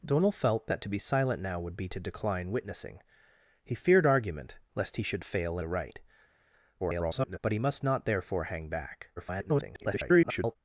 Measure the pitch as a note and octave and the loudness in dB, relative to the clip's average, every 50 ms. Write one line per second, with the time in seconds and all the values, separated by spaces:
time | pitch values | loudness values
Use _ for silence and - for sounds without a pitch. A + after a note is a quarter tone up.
0 | - - C#3 D#3 F#3 G#3 G3 - - A#2+ A2 A2+ _ - F#2+ - - G2+ G2 G2+ | 0 2 4 4 4 4 2 4 2 2 2 2 _ -2 -4 -4 -2 -4 -4 -2
1 | - - C#3 C3+ C3+ C3 A2+ D2 F#2 F#2+ F2+ F2 F2 F2 F2 G2 G2 F2+ - F#2 | -2 2 2 2 2 2 0 -2 -2 -4 -4 -4 -4 -6 -6 -6 -6 -6 -6 -6
2 | F2+ F#2+ - - - G#2+ F#2+ F2+ F2 F2+ G#2 B2 - G2+ F#2 - - - - - | -6 -6 -6 -2 -2 -2 0 0 -2 -2 -4 -4 -4 -4 -6 -6 -6 -8 -12 -16
3 | _ _ _ _ _ _ _ _ _ _ _ _ _ - B2 - - F3 F#3 F#3+ | _ _ _ _ _ _ _ _ _ _ _ _ _ -8 -6 0 4 6 6 8
4 | D#3 C#3+ C3+ C3+ A2+ G2 D#2 D2 C2 - - - _ _ _ - G2 - - - | 8 6 4 4 2 -2 -6 -8 -10 -12 -16 -20 _ _ _ -4 -4 -2 -2 -4
5 | G#2+ - - F#2 - - - G2 E2+ E2+ E2+ F2+ D#2+ D#2+ F2+ F2+ D2+ A#1+ - - | -2 -2 -2 -4 -4 -2 -2 -2 0 0 -2 -2 -2 -2 -2 -4 -4 -6 -12 -18
6 | - _ _ _ _ _ _ _ _ _ _ _ _ _ _ _ F#2 F2 F2 F2 | -20 _ _ _ _ _ _ _ _ _ _ _ _ _ _ _ -2 -2 0 0
7 | E2+ E2 D#2+ - E2+ - F#2 - - A2 G#2+ G#2+ A#2 C#3 - - - C3+ C3+ - | 0 0 0 -2 -4 -4 -4 -4 -2 0 0 2 0 0 0 0 0 0 0 0
8 | - - G#2+ F#2+ - - G2 F2+ D#2 - F#2 D#2+ D#2+ D#2 D#2+ D#2+ C#2+ - - _ | 0 0 0 0 0 -2 -2 -2 -2 -2 -6 -8 -6 -6 -6 -6 -6 -8 -14 _
9 | - - _ F2 - - F#2 G2 - - D3+ C#3+ - - - - - G#2+ - - | -20 -16 _ -14 -10 -8 -8 -8 -2 0 0 0 0 -4 -14 -6 -6 -4 -4 -4
10 | - - F3+ F3 E3 - - - F#3 A#2 - _ | 2 6 6 6 6 6 2 0 -2 -2 -2 _